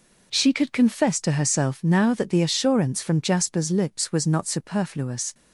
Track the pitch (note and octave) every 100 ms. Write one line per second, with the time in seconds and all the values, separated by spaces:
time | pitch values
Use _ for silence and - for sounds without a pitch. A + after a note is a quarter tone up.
0 | _ _ _ - C4+ C4 D4 - A#3+ -
1 | B3 - - D3 C#3+ - C3+ C#3 E3 F#3
2 | A3 A#3+ F3 F3 E3 - C4 B3+ C#3 -
3 | - D#3+ - F3+ - F3 D#3 F#3 F3 -
4 | - E3 D#3 D#3 - E3 - G3+ F3+ D3
5 | B2+ A#2+ - - _